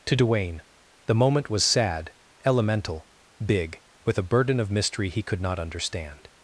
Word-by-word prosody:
To 145 - +2
Duane 110 - +2 0.4
the 115 - +3
moment 135 +5 +3
was 105 -3 +2
sad, 90 -10 +3 0.3
elemental, 110 -10 0 0.4
big, 90 -7 -1 0.2
with 115 - 0
a 105 - +1
burden 125 +7 +2
of 105 -3 -2
mystery 100 -1 0
he 110 +4 -4
could 90 - -5
not 90 -1 -3
understand. 80 -2 -7
105 Hz, 160 wpm, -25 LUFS, 85-115 Hz, 0.4 s, the